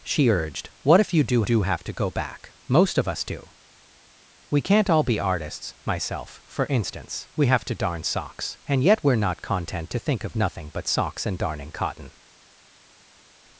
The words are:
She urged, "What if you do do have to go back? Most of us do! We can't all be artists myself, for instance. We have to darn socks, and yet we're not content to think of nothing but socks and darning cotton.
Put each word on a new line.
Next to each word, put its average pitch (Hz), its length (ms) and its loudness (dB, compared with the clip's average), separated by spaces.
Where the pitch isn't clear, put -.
She 135 260 2
urged, 80 420 -2
"What 165 180 6
if - 140 0
you 156 100 4
do 120 200 2
do 110 200 2
have 92 240 0
to 104 80 -6
go 98 180 -2
back? - 420 -8
Most 165 300 4
of 104 100 0
us 85 160 -4
do! - 280 -8
We 143 100 2
can't 208 280 4
all 156 140 4
be 113 160 2
artists 87 560 -4
myself, - 600 -4
for - 220 -2
instance. - 680 -4
We 151 120 4
have 127 180 4
to 117 100 -4
darn 85 280 -4
socks, - 540 -8
and 139 160 2
yet 196 200 4
we're 135 120 4
not 101 260 0
content 90 500 -4
to 120 80 -2
think 131 240 -2
of 90 120 -8
nothing 90 380 -2
but 92 140 -6
socks - 380 -2
and 95 120 -2
darning 76 340 -4
cotton. 76 400 -6